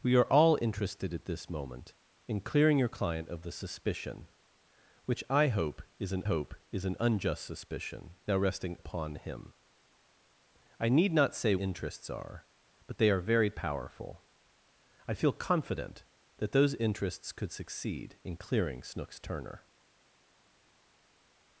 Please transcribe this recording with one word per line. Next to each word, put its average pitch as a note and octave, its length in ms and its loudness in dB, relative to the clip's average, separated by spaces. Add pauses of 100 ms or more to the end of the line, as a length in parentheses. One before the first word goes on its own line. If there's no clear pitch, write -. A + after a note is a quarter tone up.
We B2 120 4
are B2 100 8
all D#3 380 6
interested G2+ 500 -2
at E2 120 -6
this E2+ 220 -4
moment C#2 460 -8 (340)
in G#2+ 140 -2
clearing D3 380 4
your B2+ 100 2
client E2 400 -2
of E2 140 -8
the E2+ 80 -6
suspicion - 800 -6 (760)
which - 240 -2
I C#3+ 200 4
hope F2 340 0 (160)
is F#2 120 -2
an F#2 120 0
hope E2 340 0 (160)
is F#2+ 120 -4
an F#2 160 0
unjust G2+ 440 0
suspicion - 720 -10 (120)
now G2 120 2
resting F#2+ 380 -2
upon D#2 400 -6
him. A#1 380 -10 (1300)
I A#2 100 2
need E3 240 4
not D3+ 200 4
say G#2 260 2
interests F#2 520 -4
are, G1+ 360 -10 (400)
but - 120 -10
they G#2+ 120 6
are F#2+ 100 4
very G#2+ 300 4
powerful. - 680 -6 (880)
I A2 60 -2
feel D3 180 2
confident D#2 720 -4 (320)
that G#2+ 160 -4
those C#3 220 6
interests G#2 580 -2
could - 180 -6
succeed - 720 -8
in F2 140 -6
clearing D#2+ 460 -2
Snooks - 360 -10
Turner." C2+ 460 -8 (2000)